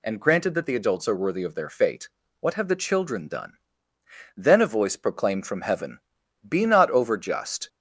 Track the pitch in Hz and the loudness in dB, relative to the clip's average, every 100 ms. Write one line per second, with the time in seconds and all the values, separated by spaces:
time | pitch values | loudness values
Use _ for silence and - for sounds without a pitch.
0 | 110 107 147 170 180 165 - 120 104 92 | -8 0 2 2 2 -4 -2 0 0 0
1 | - 95 95 92 87 80 76 - 90 62 | -2 0 -2 -2 -6 -6 -10 0 0 0
2 | - _ _ _ 160 185 190 185 - 190 | -16 _ _ _ -4 -4 -4 -4 -2 -2
3 | 175 107 76 64 - _ _ _ _ _ | -2 -8 -6 -10 -10 _ _ _ _ _
4 | _ - - - 95 208 202 113 101 - | _ -20 -20 -2 4 6 4 0 0 -2
5 | 101 - 104 98 - 95 98 92 76 58 | -6 -2 -2 -2 -6 -8 -4 -4 -4 -12
6 | _ _ _ _ 104 170 226 208 175 127 | _ _ _ _ -4 0 4 6 6 4
7 | 117 104 - - - - - _ | 2 -2 -2 -6 -6 -12 -12 _